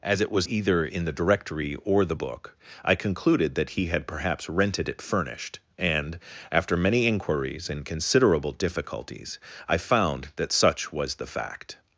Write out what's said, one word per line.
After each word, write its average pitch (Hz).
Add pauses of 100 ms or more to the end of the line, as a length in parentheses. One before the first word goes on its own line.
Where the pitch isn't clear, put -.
As 98
it -
was 98
either 95
in 85
the 82
Directory 78
or 98
the 80
Book, 65 (280)
I 95
concluded 92
that 78
he 92
had 80
perhaps 80
rented 90
it 62
furnished, - (180)
and 82 (320)
after 82
many 107
inquiries 73
and 73
considerable 82
difficulties - (300)
I 82
found 76
that 78
such -
was 71
the 65
fact. - (200)